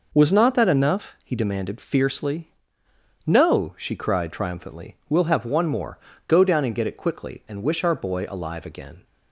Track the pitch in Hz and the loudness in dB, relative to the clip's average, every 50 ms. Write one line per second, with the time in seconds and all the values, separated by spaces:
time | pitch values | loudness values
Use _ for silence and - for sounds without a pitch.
0 | _ _ - 147 151 147 185 208 226 254 254 262 226 196 147 135 139 143 175 208 | _ _ 4 4 4 6 6 4 4 4 4 4 2 4 4 4 4 2 0 -2
1 | - - - _ _ _ 127 107 110 101 98 98 95 90 104 - - - - 135 | -4 -12 -20 _ _ _ -2 -2 -2 -2 -2 -2 -4 -4 -6 -8 -8 -2 0 2
2 | 131 135 - - - 143 147 170 160 _ _ _ _ _ _ _ _ _ _ _ | 2 2 -2 -4 -4 -4 -4 -6 -8 _ _ _ _ _ _ _ _ _ _ _
3 | _ _ _ _ _ 156 170 240 320 359 202 117 87 80 - - - - 107 - | _ _ _ _ _ 2 4 4 4 4 2 0 0 -4 -8 -12 -8 -8 -8 -4
4 | - - 101 90 85 82 - - 104 90 87 85 - - 58 82 - - - _ | -2 0 0 0 0 -4 -4 -4 -4 -4 -4 -6 -10 -14 -14 -14 -16 -16 -18 _
5 | _ _ 147 175 175 156 170 123 - 117 135 160 175 160 135 101 78 58 - _ | _ _ 0 0 2 2 0 0 0 -2 -2 0 0 0 -2 -4 -6 -8 -12 _
6 | _ - - _ _ - 156 180 190 180 170 151 139 120 107 113 110 104 - - | _ -20 -20 _ _ 2 4 4 4 4 2 0 0 -2 -2 -2 -4 -4 -6 -4
7 | - 170 160 - - 65 - - _ - 107 101 101 139 165 - - 175 160 135 | -4 -4 -4 -4 -10 -12 -12 -12 _ -12 -10 -4 -4 -4 -2 0 0 -2 -2 -2
8 | - 92 92 90 95 - - 92 87 80 82 82 - 82 80 - 71 71 85 87 | -2 -4 -2 -4 -4 -6 -6 -6 -6 -6 -6 -8 -10 -10 -12 -12 -14 -14 -16 -20
9 | _ _ _ _ _ _ | _ _ _ _ _ _